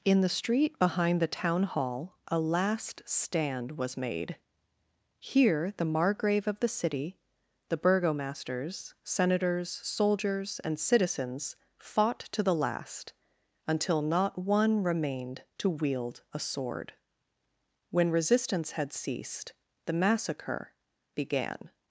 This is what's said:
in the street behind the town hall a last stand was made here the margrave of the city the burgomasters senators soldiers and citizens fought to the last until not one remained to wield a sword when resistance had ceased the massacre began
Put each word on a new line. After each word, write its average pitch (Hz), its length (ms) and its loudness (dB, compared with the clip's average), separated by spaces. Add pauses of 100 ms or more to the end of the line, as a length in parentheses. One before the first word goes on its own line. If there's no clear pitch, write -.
in 196 180 6
the 185 80 4
street 262 500 0
behind 175 420 2
the 165 60 2
town 170 340 0
hall 139 560 -2 (100)
a 165 120 0
last 180 640 -2
stand 143 720 -2
was 127 180 -2
made 101 400 -4 (840)
here 196 580 2
the 165 80 0
margrave 202 640 2
of 208 120 -4
the 240 80 2
city 156 500 -2 (520)
the 165 80 0
burgomasters 147 1300 0
senators 180 800 2
soldiers 202 800 0
and 156 160 0
citizens 147 760 0 (220)
fought - 420 0 (120)
to - 100 -2
the 185 140 2
last - 580 -4 (540)
until 160 340 0
not 175 380 0
one 208 420 2
remained 139 600 -2 (160)
to 196 100 0
wield 139 540 -2 (100)
a 156 60 -4
sword - 540 -6 (1000)
when 175 180 2
resistance 165 640 2
had 143 200 -2
ceased - 640 -8 (320)
the 160 80 -2
massacre 180 800 -2 (400)
began 139 580 -2 (180)